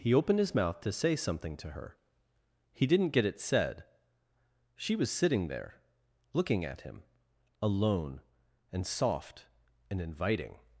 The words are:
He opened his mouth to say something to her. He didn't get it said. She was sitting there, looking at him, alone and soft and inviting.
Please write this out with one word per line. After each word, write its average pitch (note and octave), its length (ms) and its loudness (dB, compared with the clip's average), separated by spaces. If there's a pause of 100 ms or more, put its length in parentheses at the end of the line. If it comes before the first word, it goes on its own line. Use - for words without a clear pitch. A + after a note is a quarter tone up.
He A#2 140 4
opened G3+ 240 4
his G3+ 160 0
mouth F2 260 2
to G#2 100 -2
say E3 240 0
something D#2+ 420 -4
to D#2 160 -12
her. D2 220 -12 (760)
He - 160 0
didn't F3 240 4
get B2 120 4
it G2+ 160 -2
said. E2+ 440 -2 (920)
She - 200 -2
was D#3+ 160 0
sitting B2 360 2
there, B1 320 -8 (540)
looking B2 320 0
at C2+ 160 -10
him, G#1 220 -14 (580)
alone G2 600 0 (500)
and F#2 160 -4
soft - 580 -4 (460)
and F#2+ 100 -2
inviting. E2 560 -2 (240)